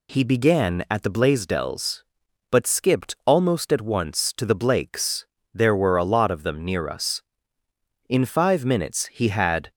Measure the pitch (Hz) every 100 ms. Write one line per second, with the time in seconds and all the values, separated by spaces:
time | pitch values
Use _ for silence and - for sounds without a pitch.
0 | _ 135 123 127 139 170 95 87 - 104
1 | - 98 131 139 90 82 64 - - -
2 | _ _ _ _ _ 127 - - 190 143
3 | - - - 160 185 170 - 139 110 101
4 | 80 - - - 107 98 120 107 67 -
5 | - - - _ _ 95 113 101 95 90
6 | 90 113 107 82 80 78 87 92 73 85
7 | - - _ _ _ _ _ _ _ _
8 | _ 127 127 156 185 185 127 120 73 -
9 | - - 117 101 90 82 -